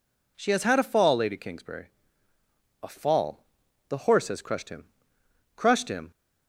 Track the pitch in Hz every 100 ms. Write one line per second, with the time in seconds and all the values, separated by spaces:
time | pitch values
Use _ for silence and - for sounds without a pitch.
0 | _ _ _ - - 202 214 269 - 226
1 | 175 123 107 98 101 82 - 82 87 _
2 | _ _ _ _ _ _ _ _ - -
3 | 143 156 76 - _ _ _ _ _ 143
4 | - 214 - 98 - 104 - 78 - _
5 | _ _ _ _ _ _ 226 247 - 92
6 | 82 _ _ _